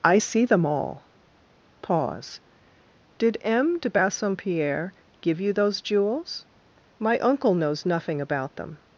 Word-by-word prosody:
"I 170 +4 +7
see 225 +3 +4
them 210 -9 +4
all." 145 -2 -3 0.7
(Pause.) - - -3 0.8
"Did 230 -1 +2
M. 260 +11 +2
de 250 -7 -3
Bassompierre 185 -5 0 0.3
give 170 +1 -1
you 200 +1 +1
those 205 0 +1
jewels?" 210 - -1 0.5
"My 225 +2 +2
uncle 255 -4 +3
knows 150 -3 -1
nothing 165 -4 -1
about 140 -1 -4
them." 160 -2 -12
200 Hz, 125 wpm, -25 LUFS, 165-225 Hz, 0.8 s, I